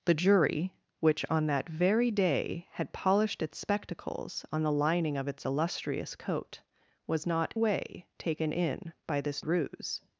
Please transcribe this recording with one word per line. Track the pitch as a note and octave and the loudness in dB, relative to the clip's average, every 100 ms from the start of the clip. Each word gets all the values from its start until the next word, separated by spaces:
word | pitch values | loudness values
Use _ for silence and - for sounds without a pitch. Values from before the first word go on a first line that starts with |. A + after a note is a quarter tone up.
The | - | 4
jury, | D#3+ F3+ G3+ D3+ - F#3 _ _ _ | 4 6 6 6 2 -2 _ _ _
which | D#3+ D3+ - | 2 4 0
on | D#3+ D#3 | 0 2
that | C#3 C#3 | 0 -2
very | D#3 F3+ A3 A#3+ | 0 2 4 2
day | G#3 F#3 B2+ - E3+ - | 2 2 2 0 -6 -8
had | - D#3+ | -6 -6
polished | - F#3+ G3+ G#3+ - | -2 2 2 2 -2
its | D#3 - | -6 -6
spectacles | - G#3 - F3 - - - - - | -2 -4 -4 -10 -6 -6 -8 -10 -6
on | D#3 | -2
the | D#3 | 0
lining | D3 D3+ F3 D#3+ C#3+ | 2 2 2 0 0
of | C3+ | -4
its | C3+ | -4
illustrious | C3 C#3 E3+ - - A#2+ - | -2 0 0 -2 -4 -4 -6
coat, | - - D#3+ - - _ _ _ _ - | -8 -4 -4 -4 -18 _ _ _ _ -4
was | D#3+ F3 | -2 0
not | E3 D#3+ | 0 0
way | A3 A3 E3+ - - - _ | 0 0 0 -4 -12 -18 _
taken | E3+ D#3+ D#3 | -4 -2 -2
in | E3+ E3+ - E3 - - | 0 0 -2 -8 -12 -4
by | C#3+ | -2
this | C#3+ C#3+ | -2 -4
ruse. | D3 F3 - - - - _ | -2 0 -2 -6 -10 -10 _